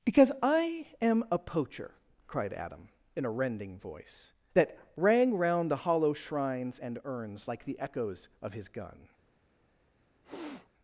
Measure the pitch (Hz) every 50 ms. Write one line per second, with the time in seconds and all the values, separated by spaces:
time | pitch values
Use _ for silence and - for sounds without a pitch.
0 | _ 254 - 294 269 254 277 - - 269 302 320 330 330 330 330 294 - - -
1 | 226 233 226 226 233 - 175 170 - - - 170 135 - - - - - - _
2 | _ _ _ _ _ - - 139 104 98 - 87 85 85 73 - - - _ _
3 | _ _ _ - 139 117 110 120 131 127 113 101 101 98 92 92 - 95 76 -
4 | - - - - - - _ _ _ _ _ 180 156 - - - - _ _ 147
5 | 170 208 226 240 254 254 226 180 175 170 175 175 170 160 147 131 - 175 165 160
6 | 156 151 147 - - - 151 147 139 135 131 127 127 127 123 - 147 123 117 117
7 | - 143 131 120 113 104 101 107 - - 120 - - 139 127 - 135 - - 135
8 | 117 104 92 85 - _ _ _ - 107 95 110 95 - - 113 95 82 80 -
9 | - _ _ _ _ _ _ _ _ _ _ _ _ _ _ _ _ _ _ _
10 | _ _ _ _ _ - 294 349 330 302 277 190 - _ _ _